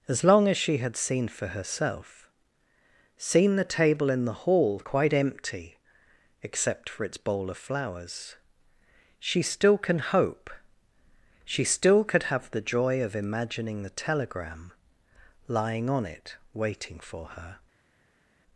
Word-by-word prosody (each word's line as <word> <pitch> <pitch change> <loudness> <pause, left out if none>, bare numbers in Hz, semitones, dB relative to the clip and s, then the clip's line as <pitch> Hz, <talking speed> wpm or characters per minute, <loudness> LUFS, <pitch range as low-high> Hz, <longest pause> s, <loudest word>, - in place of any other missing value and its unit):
As 130 -4 -1
long 200 +3 +8
as 190 - +3
she 155 -3 +1
had 125 -3 -5
seen 130 -3 -1
for - - -8
herself, - - -6 0.9
seen 195 +4 +4
the 190 - +2
table 155 -5 +2
in 130 -2 0
the 115 - -3
hall 165 - +2
quite 145 +6 +1
empty 100 - -2 0.7
except - - -2
for - - -8
its - - -7
bowl 100 -2 -4
of 90 - -9
flowers, 105 -11 -8 0.8
she 175 - 0
still 205 +4 +4
can 175 -3 0
hope, - - 0 1.0
she - - -1
still 200 +3 +6
could 175 -5 +2
have 130 -2 -3
the 110 - -4
joy 125 +4 0
of 110 -4 -4
imagining 110 0 -5
the 95 - -10
telegram 90 - -5 0.8
lying 115 +1 -2
on 135 -4 0
it - - -14 0.2
waiting 110 -2 -6
for - - -13
her. - - -16
125 Hz, 135 wpm, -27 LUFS, 105-155 Hz, 1.0 s, long